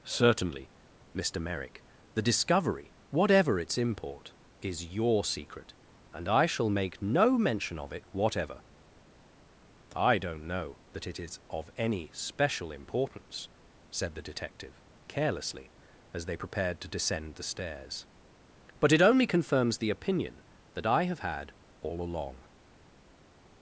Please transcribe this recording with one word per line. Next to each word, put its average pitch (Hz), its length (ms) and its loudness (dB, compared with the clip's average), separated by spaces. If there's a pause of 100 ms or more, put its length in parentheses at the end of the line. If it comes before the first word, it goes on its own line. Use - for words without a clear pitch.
"Certainly, 90 680 2 (420)
Mister - 260 -4
Merrick. 82 460 -6 (280)
The 110 100 0
discovery, 117 720 0 (160)
whatever 175 500 6
its - 180 -2
import, 104 560 -4 (280)
is 87 240 -4
your 107 380 2
secret, - 500 -8 (400)
and 85 140 -6
I 123 180 6
shall 117 240 0
make 98 320 0
no 185 360 4
mention 117 400 -2
of 71 140 -8
it 85 200 -10
whatever." 92 500 -2 (1300)
"I 107 240 4
don't 82 300 -6
know 85 320 -6 (120)
that - 140 -10
it 90 140 -8
is 82 180 -10 (120)
of 80 260 -6
any 107 380 -2
special - 580 -4
importance," - 760 -6 (400)
said 82 260 -6
the 78 60 -8
detective, - 600 -12 (260)
carelessly, 98 640 -4 (440)
as 85 100 -4
they 85 140 -4
prepared 90 460 -2
to 82 120 -10
descend 78 400 -4
the - 100 -12
stairs; 73 640 -10 (720)
"but 147 120 6
it 160 100 8
only 247 240 8
confirms 135 540 4
the 107 100 2
opinion 139 520 -2 (320)
that 85 120 -4
I 131 180 4
have 180 160 -2
had 76 340 -6 (260)
all 82 200 -4
along." 76 440 -4 (1160)